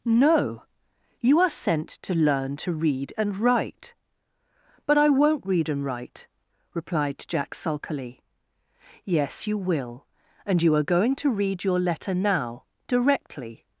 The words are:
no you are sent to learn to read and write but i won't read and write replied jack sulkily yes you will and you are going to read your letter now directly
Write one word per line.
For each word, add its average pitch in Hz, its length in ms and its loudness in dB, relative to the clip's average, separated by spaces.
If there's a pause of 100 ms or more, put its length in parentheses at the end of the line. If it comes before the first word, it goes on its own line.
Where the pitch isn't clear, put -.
no 226 600 2 (560)
you 285 200 4
are 359 100 4
sent 160 400 -2 (120)
to 180 140 -2
learn 143 420 2
to 175 160 -4
read 143 440 -2
and 208 200 -2
write 214 560 -2 (920)
but 294 120 2
i 294 120 4
won't 294 360 2
read 175 240 0
and 143 160 -2
write 123 420 -8 (460)
replied 147 540 -4
jack - 260 -4
sulkily 143 680 -6 (840)
yes 156 400 -2
you 214 120 -2
will 156 500 -4 (380)
and 180 180 2
you 156 120 6
are 151 80 2
going 196 340 2
to 294 120 0
read 196 340 -2
your 180 160 0
letter 180 340 -2
now 170 500 0 (240)
directly 240 800 -2 (160)